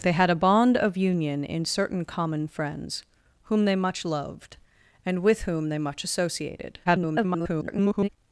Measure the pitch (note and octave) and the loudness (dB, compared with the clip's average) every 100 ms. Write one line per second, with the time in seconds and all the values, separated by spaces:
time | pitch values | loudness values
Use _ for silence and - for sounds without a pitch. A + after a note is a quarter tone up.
0 | F3+ E3 F3+ E3+ F#3 G#3 B3 A#3+ G#3+ F#3 | 2 4 4 4 4 6 6 4 2 2
1 | F#3+ F3 D3+ C#3+ C#3+ E3 E3 - G3 F#3 | 0 2 0 -2 -4 -4 -2 -2 -2 -2
2 | E3 - E3 D#3 D#3 - D3 D#3 - - | -6 -4 -2 -2 -4 -4 -6 -6 -10 -12
3 | - _ _ _ - G#3+ G#3 F#3+ F#3 - | -14 _ _ _ -2 2 2 2 -2 -4
4 | F3 D3+ C#3 - - - _ _ _ _ | -4 -4 -6 -12 -20 -20 _ _ _ _
5 | - F#3 G3 A3 - E3 D#3 D3+ D3 C#3 | -4 2 2 2 0 -2 -2 -2 -4 -6
6 | F3+ - F3 - C#3+ - - - - F3 | -6 -2 -2 -4 -8 -8 -12 -4 2 2
7 | E3 D#3 G3 E3+ E3+ D#3+ D3+ - G3+ G3+ | 2 0 0 -2 -2 -4 -2 0 0 2
8 | G3+ _ _ | -2 _ _